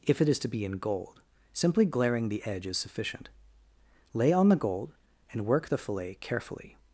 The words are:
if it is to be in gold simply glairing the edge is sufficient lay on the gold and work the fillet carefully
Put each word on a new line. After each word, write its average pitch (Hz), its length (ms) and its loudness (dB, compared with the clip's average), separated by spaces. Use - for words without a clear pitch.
if - 160 2
it 156 80 4
is 143 120 2
to - 80 -6
be 110 180 -4
in 95 80 -4
gold 95 480 -6
simply 175 320 4
glairing 120 440 0
the 104 160 -4
edge 95 200 -6
is 92 120 -4
sufficient - 520 -8
lay 123 200 4
on 190 160 6
the 196 60 8
gold 110 380 -4
and 107 140 -4
work 135 240 0
the 139 100 0
fillet 95 420 -6
carefully - 580 -8